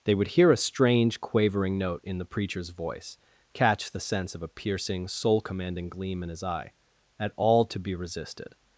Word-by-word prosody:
They 105 - +5
would 100 0 0
hear 175 -1 +8
a - - +5
strange, 120 -3 +3
quavering 100 -4 +1
note 90 -3 -3
in 95 -1 -6
the 90 - -6
preacher's 95 -2 -5
voice, 85 -1 -9 0.4
catch - - +2
the - - -8
sense 95 -1 -4
of 85 - -10
a - - -6
piercing, 95 +1 -4
soul 110 +3 +2
commanding 90 -3 -7
gleam 95 0 -6
in 85 - -8
his 80 -1 -11
eye - - -5 0.5
at - - -4
all 115 +1 +5
to 110 - -7
be 95 0 -5
resisted. 90 -1 -10
95 Hz, 190 wpm, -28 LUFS, 90-105 Hz, 0.5 s, hear